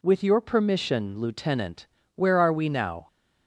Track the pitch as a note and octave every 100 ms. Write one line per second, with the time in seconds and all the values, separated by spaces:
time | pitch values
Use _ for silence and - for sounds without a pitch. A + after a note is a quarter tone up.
0 | F3 F#3+ G3 G#3+ - A#3 G#3 F#3+ - B2
1 | G2+ G2+ A#2 A2 D#3+ C3 F#2 E2+ - _
2 | _ - F#3+ F#3 E3+ D#3+ D#3 C#3 G2 E2+
3 | - _ _ _